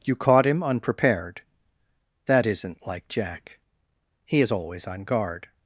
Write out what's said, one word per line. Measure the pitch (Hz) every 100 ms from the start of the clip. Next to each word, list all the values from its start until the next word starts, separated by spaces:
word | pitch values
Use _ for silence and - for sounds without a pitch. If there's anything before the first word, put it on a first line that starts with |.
You | -
caught | 127 - 127 135
him | 151
unprepared. | 160 123 - 110 139 95 87 - _ _ _ _ _ _ _ _
That | - 135
isn't | 113 98 95 82 -
like | 90 _
Jack. | - 92 87 - - _ _ _ _ _ _
He | _ 156
is | 123
always | 104 82 90 -
on | 92
guard." | 98 120 95 87 - _